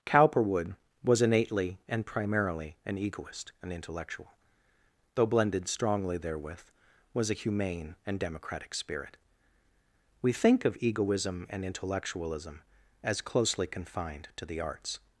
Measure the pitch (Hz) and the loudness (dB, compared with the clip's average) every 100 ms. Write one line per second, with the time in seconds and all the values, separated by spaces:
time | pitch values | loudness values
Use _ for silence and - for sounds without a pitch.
0 | - 147 156 127 107 92 85 98 _ _ | 6 8 8 6 2 0 -2 -10 _ _
1 | 123 117 117 113 113 104 90 92 - 113 | 4 6 6 4 4 -2 -2 -6 -6 -6
2 | 107 117 104 107 95 82 78 - 101 98 | -4 -4 0 0 0 -2 -8 -10 -8 -4
3 | 101 - - - - _ 90 85 - 82 | -4 -6 -12 -14 -16 _ -10 -10 -8 -10
4 | 80 - - _ _ _ _ _ _ _ | -8 -12 -14 _ _ _ _ _ _ _
5 | _ - 113 113 104 92 90 - 110 101 | _ 0 4 4 4 0 -4 -2 0 0
6 | 95 87 82 78 76 78 - _ _ _ | -2 -4 -4 -6 -8 -12 -18 _ _ _
7 | _ 123 107 107 117 101 95 85 78 85 | _ -2 0 0 0 0 0 -4 -8 -10
8 | - 98 90 80 - 80 - - - 73 | -6 -4 -4 -6 -8 -10 -8 -10 -8 -8
9 | 71 - _ _ _ _ _ _ _ _ | -10 -18 _ _ _ _ _ _ _ _
10 | _ _ 127 120 226 254 123 - 120 110 | _ _ 0 6 6 6 4 2 0 2
11 | 101 101 95 90 90 98 92 92 95 95 | 2 2 0 -6 -8 -6 -6 -6 -4 -4
12 | - 92 82 78 78 76 _ _ _ _ | -4 -6 -6 -6 -8 -16 _ _ _ _
13 | 113 104 - 127 113 - 92 92 87 - | -4 -4 0 2 2 0 -4 -4 -8 -6
14 | 82 73 - - 82 80 80 - - - | -8 -10 -14 -14 -8 -6 -6 -6 -10 -12
15 | _ _ | _ _